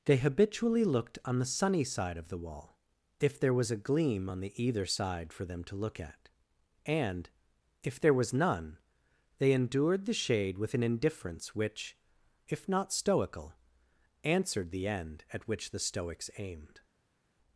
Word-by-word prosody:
They 145 -2 +7
habitually 210 - +4
looked 120 - 0
on 125 -1 0
the 125 - +2
sunny 165 +6 +2
side 90 -10 -3
of 85 0 -12
the 95 - -6
wall, 80 -4 -13 0.4
if 145 -1 +2
there 135 -3 +4
was 125 -2 +2
a 115 - -1
gleam 120 - +1
on 95 0 -6
the 100 +1 -8
either 120 -5 0
side 90 -4 -2
for 100 - -7
them 90 -2 -8
to 100 - -11
look 110 +2 -5
at; - - -14 0.6
and, 125 - -1 0.6
if - - -5
there 155 -3 +7
was 125 -2 +2
none, 80 -10 +1 0.6
they 135 0 +7
endured 140 - +2
the 235 - +1
shade 100 - +1
with 110 +2 -4
an - - +2
indifference 115 - -1
which, 105 0 -4 0.5
if 150 +3 -6
not 190 0 +1
stoical, 195 0 +1 0.7
answered 155 - +1
the 95 +1 -4
end 85 -7 -5
at - - -9
which - - -4
the - - -7
Stoics 85 -1 -3
aimed. 85 -7 -11
120 Hz, 165 wpm, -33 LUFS, 95-150 Hz, 0.7 s, They